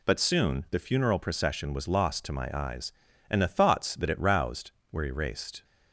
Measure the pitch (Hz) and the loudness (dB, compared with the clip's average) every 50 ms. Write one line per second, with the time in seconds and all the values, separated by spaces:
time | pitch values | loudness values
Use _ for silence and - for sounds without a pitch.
0 | _ - - - - - 180 175 127 78 67 67 - - - 87 - - 127 131 | _ 2 2 2 2 2 2 4 4 2 2 -2 -4 -2 -4 -4 -2 0 0 2
1 | 131 120 101 82 - 98 82 - - 76 - - - 73 71 69 - 87 90 98 | 2 2 2 2 0 -4 -4 0 -2 -2 -2 -2 -6 -4 -4 -4 -2 0 2 2
2 | 95 78 - - - - 73 67 64 64 67 71 71 65 62 64 - - _ _ | 2 2 -2 -4 -6 -6 -6 -4 -4 -4 -4 -4 -4 -4 -6 -8 -10 -12 _ _
3 | _ _ _ _ _ _ 107 101 95 87 - - 196 190 92 - - - - - | _ _ _ _ _ _ 2 2 2 2 4 4 6 6 6 2 0 -8 -6 -4
4 | - 76 82 - 85 98 101 87 65 60 60 - - - _ _ _ _ - 82 | -2 -2 -2 0 2 2 2 2 2 -2 -4 -10 -14 -16 _ _ _ _ -6 -4
5 | 76 67 64 73 78 64 50 - - - - - _ _ _ _ _ _ | -4 -4 -2 -4 -4 -4 -6 -8 -12 -14 -16 -18 _ _ _ _ _ _